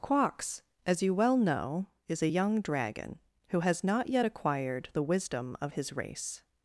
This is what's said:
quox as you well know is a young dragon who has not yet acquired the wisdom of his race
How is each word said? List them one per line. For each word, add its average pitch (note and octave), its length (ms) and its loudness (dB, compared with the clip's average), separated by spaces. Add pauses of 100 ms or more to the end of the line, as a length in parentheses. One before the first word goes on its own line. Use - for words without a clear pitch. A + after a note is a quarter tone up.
quox - 600 0 (240)
as F3+ 180 2
you F#3+ 100 4
well A#3 240 4
know D#3 500 2 (200)
is D#3+ 160 -2
a D#3+ 40 4
young F#3+ 360 2
dragon C3 580 -4 (300)
who F3+ 120 2
has E3+ 220 2
not G#3 260 0
yet B3 160 2
acquired C3+ 680 -2
the D3+ 100 0
wisdom C#3 580 -2
of C#3+ 120 -4
his - 200 -4
race - 500 -8 (220)